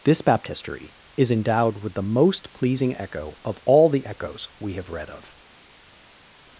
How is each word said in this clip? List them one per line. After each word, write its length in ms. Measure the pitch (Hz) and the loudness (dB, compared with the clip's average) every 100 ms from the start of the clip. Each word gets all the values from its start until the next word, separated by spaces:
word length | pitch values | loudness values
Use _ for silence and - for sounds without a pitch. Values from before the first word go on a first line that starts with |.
This 200 | - 160 | 4 2
Baptistery 680 | - 113 - 78 - 71 76 - - | 4 2 0 -8 -8 -12 -14 -20 -12
is 140 | - 123 | 0 2
endowed 540 | 113 110 110 117 104 | 2 2 2 0 -2
with 100 | 104 | -8
the 80 | 98 | -6
most 520 | 98 117 175 190 - | -2 4 4 2 -10
pleasing 420 | - 127 131 131 | -4 -2 0 -2
echo 420 | - 98 78 76 - | -4 -10 -10 -12 -10
of 160 | 110 - | -10 -6
all 240 | - 143 160 | 4 6 6
the 160 | 139 | 2
echoes 420 | 110 101 85 82 - - | -4 -10 -10 -10 -16 -10
we 180 | 104 | -8
have 140 | 92 87 | -8 -8
read 200 | 85 71 | -10 -10
of. 260 | - - - - - - - - - - - - - - | -16 -20 -20 -20 -20 -20 -20 -20 -20 -20 -20 -20 -20 -20